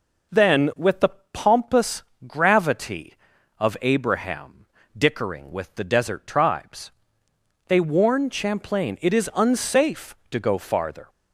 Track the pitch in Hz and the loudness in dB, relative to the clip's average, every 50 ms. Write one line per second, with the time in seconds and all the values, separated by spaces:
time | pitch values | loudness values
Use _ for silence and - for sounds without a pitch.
0 | _ _ _ _ _ _ 180 214 208 190 151 139 143 147 - - 160 196 185 - | _ _ _ _ _ _ 2 4 6 6 6 4 2 0 -2 0 0 0 2 2
1 | - 190 - _ _ _ - - - 208 220 247 233 _ 254 - - - - - | 0 0 0 _ _ _ -16 -2 2 2 2 2 2 _ 0 0 0 0 -8 -12
2 | _ _ _ _ 127 123 - 147 165 185 208 220 175 156 123 - - - 104 82 | _ _ _ _ -20 -14 -4 0 2 4 4 4 2 0 -2 -2 -6 -10 -10 -12
3 | 69 - _ _ _ _ _ _ _ _ _ _ 110 110 104 - - 127 135 139 | -12 -16 _ _ _ _ _ _ _ _ _ _ -2 0 0 0 0 0 0 0
4 | 123 120 98 - 92 92 85 73 73 - - - _ _ _ _ _ _ _ 107 | 0 -2 -2 -2 -4 -10 -10 -10 -12 -20 -20 -20 _ _ _ _ _ _ _ 0
5 | 139 151 - - 123 95 85 69 71 69 80 95 92 _ _ - 101 90 120 120 | 0 0 0 -2 -8 -6 -8 -10 -12 -10 -10 -10 -10 _ _ -10 -4 0 0 0
6 | 120 - 95 - _ - - 147 156 156 95 73 - _ - - - - _ _ | 0 0 -8 -10 _ -4 0 2 2 2 0 -4 -10 _ -18 -18 -18 -20 _ _
7 | _ _ _ _ _ _ _ _ _ _ _ _ _ _ 185 180 170 156 147 175 | _ _ _ _ _ _ _ _ _ _ _ _ _ _ 0 2 2 2 2 2
8 | 208 226 247 277 277 262 - - - 202 208 196 - - 202 202 175 113 98 - | 2 2 2 0 -2 -4 -4 -4 -4 -4 -4 -6 -6 -6 -4 -4 -4 -4 -6 -2
9 | - 180 190 226 202 - - - 214 240 254 226 - - - 262 294 311 170 - | -2 0 0 0 -2 -2 -2 0 2 2 0 0 -2 0 0 0 0 0 -4 -8
10 | - - - _ _ _ - 117 - 110 101 90 - - 113 92 82 78 78 - | -14 -20 -20 _ _ _ -8 -2 0 0 0 0 -2 -2 -2 -2 -2 -4 -10 -14
11 | - _ _ _ _ _ | -20 _ _ _ _ _